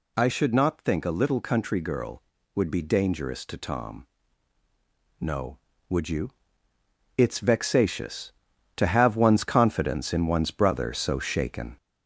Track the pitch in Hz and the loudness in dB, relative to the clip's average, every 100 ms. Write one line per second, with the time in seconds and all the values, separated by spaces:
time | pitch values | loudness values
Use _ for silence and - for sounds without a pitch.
0 | _ - 123 - 143 120 147 - - 90 | _ 0 0 2 0 2 0 0 -2 -2
1 | 87 82 139 127 - 117 - 98 82 69 | -2 0 0 0 0 -2 0 -4 -2 -6
2 | 57 58 _ _ _ - 87 85 80 104 | -6 -12 _ _ _ -4 0 -2 0 2
3 | 95 87 65 65 - - - 65 55 55 | 2 -2 -4 -8 -12 -12 -8 -8 -8 -14
4 | - _ _ _ _ _ _ _ _ _ | -18 _ _ _ _ _ _ _ _ _
5 | _ _ 82 71 64 67 _ _ _ 90 | _ _ -6 -4 -8 -14 _ _ _ -4
6 | 82 78 110 _ _ _ _ _ _ _ | -2 -4 -4 _ _ _ _ _ _ _
7 | _ - 120 - 101 113 - 135 104 - | _ 2 2 2 0 0 2 2 2 -2
8 | 55 - - _ _ _ _ - 95 110 | -10 -12 -16 _ _ _ _ -2 2 4
9 | 123 107 113 107 - 120 117 - 73 69 | 4 6 6 6 4 4 4 2 -2 -4
10 | - 85 82 82 80 - 98 64 60 64 | -2 0 2 2 0 2 0 2 -6 -4
11 | - 69 - - 64 - 58 64 _ _ | -4 -2 -2 -2 -4 -6 -10 -12 _ _